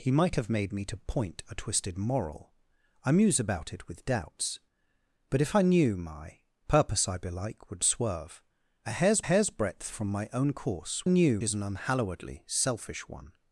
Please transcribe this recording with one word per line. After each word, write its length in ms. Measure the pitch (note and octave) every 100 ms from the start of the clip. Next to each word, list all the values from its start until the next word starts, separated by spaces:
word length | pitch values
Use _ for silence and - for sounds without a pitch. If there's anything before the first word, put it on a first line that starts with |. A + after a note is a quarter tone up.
He 100 | B2+
might 240 | C#3 E3+
have 140 | - A2
made 240 | A2 G2+
me 100 | G2+
to 120 | G2 G2
point 460 | - D3 G2 - -
a 40 |
twisted 400 | - - - G2+
moral. 580 | F2 G#2+ C3+ E2 D2 - _ _ _ _ _
I 80 | B2+
muse 280 | F3 G#3+ -
about 320 | A2 F2 -
it 160 | - -
with 160 | E2+
doubts. 540 | - A#2+ - _ - - _ _ _ _ _ _ _
But 140 | C3+
if 120 | D3
I 60 | G#3
knew 340 | F#3 F3+ C3+
my 440 | F#2 E2+ D2+ D#2 - _ _ -
Purpose 400 | D3+ - G#2+ -
I 120 | F#2
belike 500 | F#2 F2 G#2+ - -
would 140 | F2+
swerve 600 | - - A#2 E2+ D#2 - _ _ _ _ -
a 60 |
hair's 300 | A2 F#3 A3
hair's 300 | - F#3 G3+
breadth 380 | - G2+ - -
from 200 | - G2+
my 200 | G2+ G#2+
own 180 | B2 C#3+
course 540 | C3+ C#3+ F2 - - F#3
knew 340 | F3+ E3 G#2+
is 120 | A2
an 100 | G#2
unhallowedly 800 | G2+ F#2+ - C3 G2+ E2+ B1 C2+ -
selfish 600 | - C#3 A2+ - E2 -
one. 300 | D2+ C#2 _ _